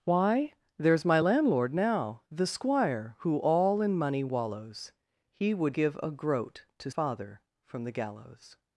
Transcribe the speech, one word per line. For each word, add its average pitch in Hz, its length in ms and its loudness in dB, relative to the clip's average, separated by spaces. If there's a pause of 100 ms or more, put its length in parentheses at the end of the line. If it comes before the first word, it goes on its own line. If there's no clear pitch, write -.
Why, 208 500 2 (260)
there's 160 260 4
my 165 140 6
landlord 165 560 4
now, 170 480 -2 (100)
the 170 160 -2
squire, 151 720 -2
who 156 180 0
all 185 440 2
in 202 160 0
money 139 260 0
wallows, 110 720 -6 (360)
He 208 240 -2
would 156 220 -2
give 151 320 0
a 156 80 -4
groat 143 540 -4 (140)
to - 120 -10
father 104 520 -6 (240)
from 120 180 -10
the 120 80 -8
gallows. 110 640 -10 (220)